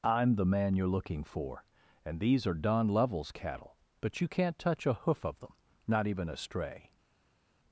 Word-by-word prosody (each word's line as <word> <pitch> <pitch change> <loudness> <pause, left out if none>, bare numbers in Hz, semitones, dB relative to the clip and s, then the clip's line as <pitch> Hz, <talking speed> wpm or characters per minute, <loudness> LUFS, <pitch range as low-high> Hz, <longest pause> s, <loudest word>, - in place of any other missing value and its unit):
I'm 120 +2 +5
the 100 -5 +2
man 100 +1 +3
you're 95 -1 +2
looking 90 -5 -2
for, - - -7 0.4
and 80 +2 -7
these 125 +2 +4
are 90 - +1
Don 110 +8 +3
Lovell's 105 - +2
cattle, - - -9 0.3
but - - -3
you 175 - +2
can't 175 0 0
touch 170 -4 0
a 130 - +4
hoof 100 - 0
of - - -4
them, - - -16 0.3
not 110 -1 +3
even 95 -4 -2
a 80 - -7
stray. - - -7
105 Hz, 185 wpm, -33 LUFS, 95-120 Hz, 0.4 s, I'm